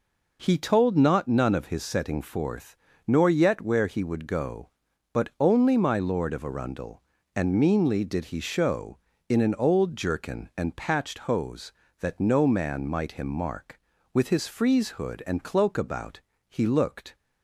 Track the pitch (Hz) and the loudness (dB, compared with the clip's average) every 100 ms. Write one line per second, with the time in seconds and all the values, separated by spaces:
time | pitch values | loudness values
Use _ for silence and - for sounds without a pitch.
0 | _ _ _ _ - 170 - 214 247 175 | _ _ _ _ 0 0 2 4 4 6
1 | 139 185 131 120 120 92 - 80 - 95 | 6 4 2 2 4 2 0 -6 -4 -4
2 | 78 76 - 90 71 60 - _ _ _ | -2 -6 -4 -6 -6 -8 -14 _ _ _
3 | - 135 175 156 175 214 107 117 104 - | 2 4 4 4 2 2 0 0 0 -2
4 | 87 82 80 87 65 57 60 _ _ _ | -4 -6 -4 -4 -4 -10 -16 _ _ _
5 | _ 117 117 _ 151 240 247 254 165 110 | _ -4 -4 _ 2 4 4 4 2 0
6 | 92 90 82 71 73 67 64 67 58 55 | 0 -2 -2 -4 -6 -8 -8 -10 -12 -16
7 | _ _ _ - 90 98 156 208 160 104 | _ _ _ -2 0 4 4 4 2 0
8 | 98 92 80 82 - - 156 65 52 - | -2 -4 -4 -8 -6 -2 0 -2 -8 -18
9 | _ _ _ 117 110 104 135 185 190 139 | _ _ _ 2 2 2 2 2 0 -2
10 | 90 80 - 60 53 - 85 - - 156 | -4 -4 -6 -10 -10 -6 -6 -4 -4 -4
11 | - - - 110 67 60 - _ _ _ | -4 -10 -4 -2 -4 -12 -18 _ _ _
12 | 87 - 101 131 151 101 78 69 69 82 | -8 -2 0 2 2 2 0 -4 -4 -4
13 | 80 - 69 73 85 57 - - _ _ | -6 -6 -6 -4 -6 -8 -14 -20 _ _
14 | _ 127 131 165 - - 240 262 214 - | _ -2 0 -2 -4 -2 2 2 0 -6
15 | 65 58 - 87 - - 202 - 73 65 | -8 -8 -4 -4 -2 0 0 -2 -4 -6
16 | 55 - _ _ _ - 110 139 120 - | -8 -16 _ _ _ -2 0 2 0 -6
17 | - _ _ _ | -20 _ _ _